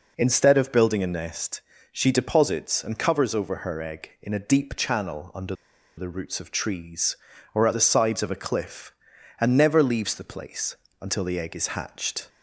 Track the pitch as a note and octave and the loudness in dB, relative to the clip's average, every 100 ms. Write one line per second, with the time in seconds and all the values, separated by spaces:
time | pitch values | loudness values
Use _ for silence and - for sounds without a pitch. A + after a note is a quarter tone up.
0 | _ - B2+ - C#3 C#3 C3 A#2+ A2+ G#2+ | _ 0 2 6 6 6 4 4 4 4
1 | F#2 F2 E2 - - - _ _ _ - | -2 -2 -6 -8 -10 -10 _ _ _ 0
2 | C3 C3 - D#3+ C#3+ E2 - - F2 A2+ | 2 2 2 2 4 0 -4 -6 -6 -2
3 | - D3 A#2+ G#2+ F#2+ F2 F#2+ D#2+ D#2+ D#2+ | 0 2 0 0 -4 -6 -6 -6 -8 -10
4 | - _ - G#2 G2+ C#3 C#3 - - A#2 | -16 _ -6 -6 2 2 2 -8 -2 -2
5 | F#2+ D2+ F2 - F#2+ F#2+ _ _ _ - | -2 -6 -10 -10 -8 -8 _ _ _ -10
6 | F2+ F2 - - E2+ - A2 F2+ E2+ E2 | -8 -6 -8 -10 -8 -4 -4 -6 -8 -4
7 | - - _ - _ G#2+ A2 A2+ - C3 | -4 -4 _ -20 _ 2 2 4 2 4
8 | A2+ G#2+ F#2 F#2+ - G#2+ E2+ - - _ | 2 0 -4 -6 -2 -4 -4 -14 -20 _
9 | _ _ - - A#2+ B2+ D3+ D#3 C3+ A#2+ | _ _ -20 0 2 6 6 6 4 2
10 | G#2 - - - - - - - _ _ | -2 -6 -10 -12 -12 -8 -10 -10 _ _
11 | G2 - F2+ F2 E2 E2+ - G2 - - | -6 -2 -2 -2 -4 -6 -6 -6 -8 -8
12 | - - - _ | -8 -8 -14 _